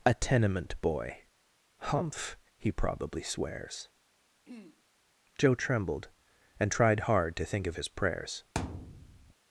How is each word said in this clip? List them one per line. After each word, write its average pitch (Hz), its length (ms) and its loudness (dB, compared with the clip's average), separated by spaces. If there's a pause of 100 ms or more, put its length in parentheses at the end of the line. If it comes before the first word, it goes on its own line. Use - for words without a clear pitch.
"A 123 120 6
tenement 101 640 2
boy! 65 440 -2 (520)
humph! - 580 -4 (220)
he 110 140 0
probably - 500 -2
swears." - 680 -8 (1500)
(Joe 131 200 4
trembled, 87 520 -4 (500)
and 104 120 2
tried 110 300 4
hard 87 360 2
to 80 100 -2
think 95 200 -2
of 82 100 -4
his 78 120 -6
prayers.) - 560 -4 (1080)